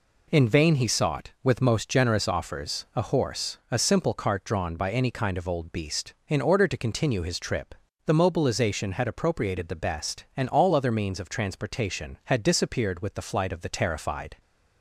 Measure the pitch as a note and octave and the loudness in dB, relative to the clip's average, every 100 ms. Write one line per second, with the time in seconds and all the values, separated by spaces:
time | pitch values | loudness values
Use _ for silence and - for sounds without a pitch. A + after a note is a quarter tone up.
0 | _ _ _ D#3+ A#2+ C#3+ E3 D3 A#2+ - | _ _ _ 4 6 6 6 4 2 2
1 | F#2+ C#2 - _ C3 A#2+ C3 A2+ - C3+ | 0 -2 -10 _ 2 4 4 2 2 2
2 | B2 G#2+ - F2+ - C#2+ D2 - - - | 4 2 2 -2 -4 -8 -6 -8 -6 -6
3 | - C3+ E2+ - - - _ B2 - G3 | 0 0 0 -4 -8 -8 _ -2 2 2
4 | C3+ - A#2+ G2+ - G#2 F2 E2 F#2+ A#2 | 2 0 0 -2 0 -2 -2 -2 -2 0
5 | B2+ - G#2 F2+ F2 F2 E2 F2 D2+ - | -2 0 -2 -2 -4 -4 -4 -8 -6 -8
6 | - _ _ D3 C3 G3 G3 B2 A#2 - | -8 _ _ 0 2 4 4 2 -2 0
7 | D#3 G2+ E2 F2+ - E2+ C2 - _ _ | 0 0 -2 -6 -4 -4 -6 -20 _ _
8 | - D#3 F3+ F3 C#3 A#2 A2+ - G#2 F#2 | 2 4 4 4 0 2 0 0 -4 -2
9 | A#2+ - E3 - G#2+ F#2 E2+ E2 F#2+ D#2 | -4 -2 -2 0 -2 -2 -6 -6 -4 -4
10 | - - - - C3 C#3 F#3 D3+ B2+ A2 | -8 -10 -10 -6 0 2 4 4 2 0
11 | G2 F#2 F2+ - G2+ - G#2+ - G2+ - | -2 -4 -6 -4 -4 -4 -8 -4 -4 -4
12 | - C3 - B2 G#2 E3+ E3+ - G#2 F2 | -10 -12 -2 0 2 2 0 0 -2 -2
13 | G2+ - - A2 F#2+ F2+ - - G2 D#2 | -6 -8 -4 -2 -2 -4 -8 -2 -2 -2
14 | - D2 D2 - _ _ _ _ | -4 -6 -10 -16 _ _ _ _